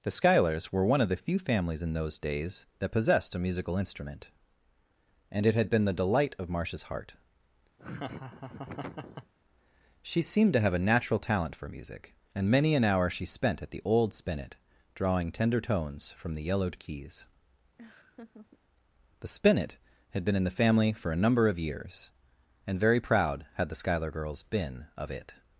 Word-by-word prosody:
The - - -3
Schuylers 90 - +4
were 95 0 +1
one 135 +7 +4
of 110 - +2
the 95 - +1
few 170 - -2
families 90 - -1
in 80 -1 -3
those 80 -1 -2
days 75 +5 -5
that 95 - -4
possessed 110 -3 +3
a - - -4
musical 90 -1 -3
instrument, 70 -7 -5 1.0
and 105 +2 -2
it 115 - +6
had 115 0 +1
been 110 -2 +3
the 95 -2 -1
delight 130 +10 +2
of 90 -2 -7
Marcia's 85 -1 -4
heart. - - -10 2.9
She 170 - -1
seemed 210 +5 +5
to 125 - +4
have 100 -4 +2
a - - +1
natural 115 +7 +3
talent - - -2
for - - -12
music, - - -15 0.2
and 100 +1 -1
many 145 +5 +5
an 130 -5 +4
hour 95 -4 +3
she 90 - -5
spent - - -1
at - - -11
the - - -10
old 110 0 +3
spinet 75 -8 -5 0.4
drawing 90 -3 -1
tender 115 +3 +1
tones 80 - -3
from 80 - -9
the 75 - -7
yellowed 95 +1 -2
keys. 70 -2 -10 1.9
The - - -8
spinet - - +3 0.3
had 95 -3 -5
been 100 -1 +1
in 95 - +1
the 90 - 0
family 110 +1 +4
for 95 -6 -6
a 85 +4 -1
number 115 -1 +5
of 90 -5 -2
years 80 -3 -7 0.5
and 95 -1 -4
very 115 +4 +5
proud 80 -11 +1
had - - -2
the - - -7
Schuyler 80 -3 0
girls 75 -2 -7
been 75 - -5
of - - -8
it. - - -11
95 Hz, 170 wpm, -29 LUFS, 85-110 Hz, 2.9 s, it